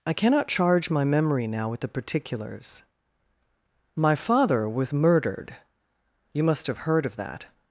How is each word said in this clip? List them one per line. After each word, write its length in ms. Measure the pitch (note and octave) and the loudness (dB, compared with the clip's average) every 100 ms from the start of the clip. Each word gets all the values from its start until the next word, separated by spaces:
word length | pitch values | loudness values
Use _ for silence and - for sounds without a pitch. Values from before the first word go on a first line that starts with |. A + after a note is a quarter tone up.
I 80 | - | -6
cannot 340 | D#3+ A3+ D4 - | 0 2 2 0
charge 420 | - F3 F3 - | 0 4 4 2
my 140 | D3+ | 0
memory 440 | C#3 D3 D#3 C#3 A2+ | 2 2 2 0 -2
now 220 | A2 A2 | -2 -4
with 120 | A#2 | -4
the 60 | A#2 | -6
particulars." 960 | - - D#3 - A#2 G#2+ G#2 - - _ _ _ _ _ _ _ _ _ _ _ | -6 -4 -6 -4 -8 -8 -12 -14 -16 _ _ _ _ _ _ _ _ _ _ _
"My 200 | - D#3 | 0 2
father 520 | D3+ - B3 B3+ B2 G#2+ | 2 2 2 4 2 0
was 240 | A#2 C3 | -2 -2
murdered 640 | C#3+ D#3+ E3 A#2 F#2+ - - _ _ _ _ _ _ _ | 2 4 4 2 -6 -12 -18 _ _ _ _ _ _ _
you 100 | D3 | 0
must 240 | D#3+ D3+ - | 0 0 -4
have 120 | - | -6
heard 260 | D#3+ D#3+ | 0 0
of 120 | C3+ - | 0 -6
that?" 300 | F#2+ C2 - _ _ | -10 -10 -16 _ _